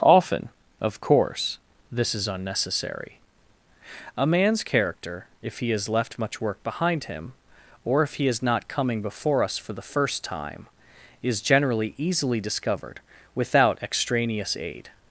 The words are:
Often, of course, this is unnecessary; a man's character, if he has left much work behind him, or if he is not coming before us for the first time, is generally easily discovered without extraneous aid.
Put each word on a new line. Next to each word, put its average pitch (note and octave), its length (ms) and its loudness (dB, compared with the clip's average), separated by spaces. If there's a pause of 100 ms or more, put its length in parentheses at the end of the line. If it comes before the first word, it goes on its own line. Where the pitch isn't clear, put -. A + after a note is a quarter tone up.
Often, - 480 6 (320)
of - 180 -2
course, - 600 2 (320)
this A#2 240 -2
is G2+ 120 -4
unnecessary; F#2 880 -6 (1000)
a B2+ 80 2
man's F#3+ 380 4
character, F2+ 640 0 (160)
if A2 160 -8
he A#2+ 100 -2
has G#2 180 0
left A2 300 0
much - 240 -6
work G#2+ 220 -4
behind E3 400 -2
him, F2 300 -10 (520)
or C3+ 160 2
if D3 140 -2
he C#3 120 0
is A#2+ 140 0
not A#2+ 260 0
coming A#2+ 360 -2
before B2+ 400 0
us - 160 -2
for - 140 -10
the F#2+ 80 -8
first - 420 -2
time, D2+ 420 -8 (560)
is A#2 180 0
generally B2+ 600 2
easily C#3+ 400 0
discovered G2+ 600 -4 (360)
without B2+ 480 4
extraneous A#2 760 -2
aid. D2 300 -10 (200)